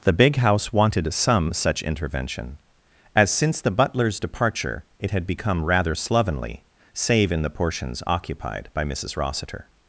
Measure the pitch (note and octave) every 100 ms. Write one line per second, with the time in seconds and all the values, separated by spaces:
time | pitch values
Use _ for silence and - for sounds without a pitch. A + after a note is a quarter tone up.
0 | - F2 C3+ C#3 A#2 G#2 - G#2 G#2+ G2+
1 | D#2 - - A2 D#2+ D#2 E2 E2 - D#2
2 | D2 C#2 B1+ - B1 C#2+ _ _ _ _
3 | _ - G#2 - D3+ D3+ A#2+ F#2+ C#3 B2+
4 | A#2 G2 - - A#2 - C2+ A1 - _
5 | G2 G2+ F2 F2 G#2+ F2 D#2+ F2+ E2+ D#2
6 | - A#2 G2 C#2 A#1 - _ _ _ -
7 | - A2+ G2 E2 D2+ - E2+ - B1+ A#1+
8 | - F2 - D2 A#1 G1+ - - D2 C2
9 | - - C#2 - - - - _